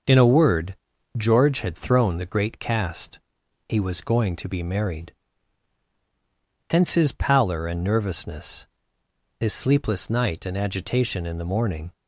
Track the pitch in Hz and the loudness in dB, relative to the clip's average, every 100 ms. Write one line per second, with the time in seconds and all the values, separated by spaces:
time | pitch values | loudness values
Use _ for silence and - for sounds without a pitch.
0 | - 131 120 143 151 82 87 - _ _ | 6 6 6 6 4 2 -4 -12 _ _
1 | _ 117 107 113 143 139 95 - - 127 | _ -4 2 4 4 0 -6 -8 0 2
2 | 107 87 90 107 107 - - 113 90 - | 2 0 -4 -2 -2 -4 -4 -2 -2 -6
3 | - - _ _ _ _ _ 107 92 87 | -10 -14 _ _ _ _ _ -2 -2 -4
4 | - 117 104 85 95 92 85 98 104 80 | -2 0 0 -4 -6 -6 -4 -2 -2 -6
5 | 85 _ _ _ _ _ _ _ _ _ | -12 _ _ _ _ _ _ _ _ _
6 | _ _ _ _ _ _ _ 165 175 170 | _ _ _ _ _ _ _ 2 4 2
7 | 151 - - 139 101 82 85 87 90 110 | 2 0 2 2 2 -2 -2 -2 0 0
8 | 101 87 - 78 - - - _ _ _ | 0 -6 -8 -10 -10 -10 -14 _ _ _
9 | _ _ _ _ 110 - 131 143 - 98 | _ _ _ _ 0 0 2 0 0 -4
10 | - 120 117 82 92 95 101 98 - 123 | -2 -2 -2 -4 -6 -4 -4 -4 -2 -2
11 | 120 92 85 82 85 101 117 80 82 _ | 0 -2 -4 -4 -2 -2 -2 -4 -8 _